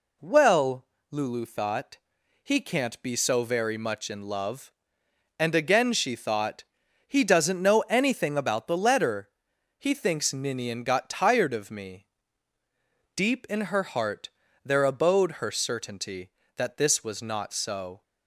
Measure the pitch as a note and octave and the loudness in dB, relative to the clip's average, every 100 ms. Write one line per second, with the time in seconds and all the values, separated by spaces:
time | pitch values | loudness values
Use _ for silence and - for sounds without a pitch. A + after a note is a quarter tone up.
0 | _ _ D3+ C#4+ C4+ E3 C3+ C3 _ _ | _ _ 2 6 8 6 4 -2 _ _
1 | _ D3 C3+ A#2+ A2+ - G#2 A2 - - | _ -6 -4 -4 -6 -4 -2 -4 -6 -20
2 | _ _ _ _ - C#4 - D#3+ A#2+ - | _ _ _ _ -2 -2 0 -2 -4 -6
3 | B2+ A#2+ - B2 A#2 A#2+ A2 A2 A2+ G#2+ | -6 -2 0 0 0 -2 -2 -4 -6 -6
4 | - G#2 G2+ G2+ G2 C3 - _ _ _ | -8 -10 -8 -6 -6 -8 -16 _ _ _
5 | _ _ _ - D#3+ E3 D3 G#3 B3 A3+ | _ _ _ -4 0 0 4 2 4 -2
6 | C3+ A#2 - G#2+ G#2+ - - _ _ _ | -4 -6 -2 -2 -2 -6 -20 _ _ _
7 | _ C#4+ G#3 F3 D#3 F#3+ F#3+ G#3+ - A3+ | _ 0 4 4 4 2 4 4 4 2
8 | C4+ - D#3 D3 B2+ A2 - E3+ A3 C4 | 2 0 -2 0 0 -2 -2 0 2 2
9 | D3 G2+ G2+ _ _ _ _ _ C#4 C#4 | 2 -2 -10 _ _ _ _ _ -4 -2
10 | G#3 D#3 - C3+ C#3 B2+ A#2+ A#2 B2 B2+ | -2 0 -2 -2 -4 -4 -4 -4 0 0
11 | - - F#3+ B3 D#3+ A#2 G2+ G#2+ F#2+ F#2 | 0 0 2 4 2 -2 -8 -12 -12 -14
12 | _ _ _ _ _ _ _ _ _ _ | _ _ _ _ _ _ _ _ _ _
13 | _ - G3+ B3+ - G#3 F#3+ G3 F#3 B2 | _ -2 -2 -2 -4 -6 -2 -2 -2 -2
14 | G#2+ G2 - _ _ _ B2+ C#3 C#3 C3 | -2 -4 -14 _ _ _ 0 2 2 4
15 | E3 G3 F3+ - A2 - - A#2 - G2 | 4 4 2 -2 -6 -4 -4 -6 -8 -10
16 | - F#2 F#2 _ _ - B2 - D3 - | -10 -10 -12 _ _ -6 -6 0 2 2
17 | A2 G2+ A2+ G#2+ G2+ - - G2 F#2 F#2+ | -2 -8 -6 -6 -6 -6 -6 -6 -8 -14
18 | _ _ | _ _